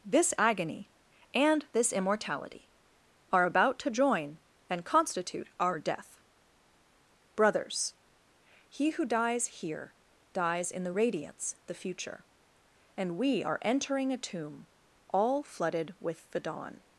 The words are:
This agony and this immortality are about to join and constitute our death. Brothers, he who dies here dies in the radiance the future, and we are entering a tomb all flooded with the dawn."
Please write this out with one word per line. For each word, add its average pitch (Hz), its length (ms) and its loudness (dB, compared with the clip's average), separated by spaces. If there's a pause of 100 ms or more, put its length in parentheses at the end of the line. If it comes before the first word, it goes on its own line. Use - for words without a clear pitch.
This 277 320 4
agony 196 560 0 (400)
and 302 420 2
this 233 200 2
immortality 190 760 -4 (600)
are 180 140 6
about 185 340 4
to 277 120 -2
join 208 480 0 (280)
and 175 160 -4
constitute - 640 0 (120)
our 180 180 2
death. - 460 -6 (1120)
Brothers, - 580 2 (760)
he 302 240 -2
who 320 140 -2
dies 233 560 0
here 156 320 -8 (400)
dies 175 380 0
in 185 120 -6
the 180 100 -4
radiance 196 760 -2
the - 80 -10
future, - 500 -8 (720)
and 180 220 -4
we 254 260 2
are 156 180 -2
entering 269 520 0
a 254 40 -4
tomb 160 500 -10 (420)
all 254 340 2
flooded 165 560 -2
with - 320 -8
the 175 80 -4
dawn." - 420 -8 (180)